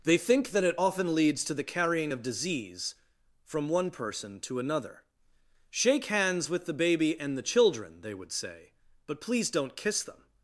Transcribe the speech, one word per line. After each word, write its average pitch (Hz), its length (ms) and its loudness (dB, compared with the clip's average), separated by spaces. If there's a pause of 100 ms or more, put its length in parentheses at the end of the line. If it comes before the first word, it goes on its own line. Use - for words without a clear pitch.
They 165 140 6
think 254 340 4
that 190 120 2
it 175 140 4
often 180 360 2
leads 151 320 4
to 160 80 -4
the 139 100 -2
carrying 165 500 0
of 131 100 -4
disease 113 760 -6 (480)
from 151 260 -4
one 180 220 0
person 104 500 -8
to 127 180 -6
another. 135 460 -4 (680)
"Shake 262 340 2
hands 185 440 0
with 175 160 -2
the 165 80 -6
baby 160 460 2
and 143 180 -4
the 123 60 -4
children," 113 600 2
they 107 100 -8
would 92 180 -12
say, 85 420 -10 (340)
"but 147 140 -8
please 226 280 0
don't 139 260 -2
kiss - 280 -2
them." - 240 -14 (180)